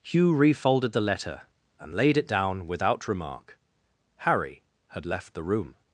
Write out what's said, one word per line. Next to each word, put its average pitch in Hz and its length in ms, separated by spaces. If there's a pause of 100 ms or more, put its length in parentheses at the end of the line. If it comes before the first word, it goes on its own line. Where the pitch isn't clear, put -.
Hugh 175 300
refolded 131 600
the 117 80
letter, 92 400 (380)
and 76 160
laid 139 220
it 147 120
down 95 400
without 92 400
remark. 80 500 (600)
Harry 87 440 (280)
had 85 160
left 90 280
the 82 100
room. 90 320 (180)